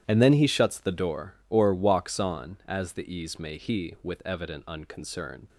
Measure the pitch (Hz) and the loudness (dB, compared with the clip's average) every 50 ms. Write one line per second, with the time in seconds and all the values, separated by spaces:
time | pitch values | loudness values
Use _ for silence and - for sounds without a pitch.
0 | _ - 110 110 120 135 147 147 151 135 - - 120 104 - - _ 101 90 85 | _ 4 6 8 8 8 8 6 4 2 4 2 2 2 0 -4 _ -6 -2 -2
1 | 92 87 76 73 76 98 - _ _ _ - 110 107 101 95 90 95 101 95 90 | -2 -2 -2 -6 -10 -12 -16 _ _ _ 4 4 4 4 2 4 4 4 4 4
2 | - - - - 101 92 85 71 62 80 98 _ _ - 95 98 92 87 - 98 | 0 -4 -4 -4 -2 -2 -4 -6 -10 -14 -16 _ _ -8 -6 -6 -6 -6 -8 -10
3 | - - 90 87 82 80 - - 82 78 78 78 - - 117 98 87 80 - _ | -10 -8 -8 -8 -8 -8 -8 -10 -8 -10 -10 -8 -6 -4 -4 -2 -4 -6 -10 _
4 | - 90 87 - - 92 92 82 85 80 78 71 - - 82 78 78 _ - - | -8 -10 -8 -8 -6 -8 -6 -6 -6 -10 -10 -12 -10 -12 -12 -12 -12 _ -14 -14
5 | 76 - - 90 82 67 67 - - _ _ | -12 -10 -10 -10 -10 -10 -12 -16 -18 _ _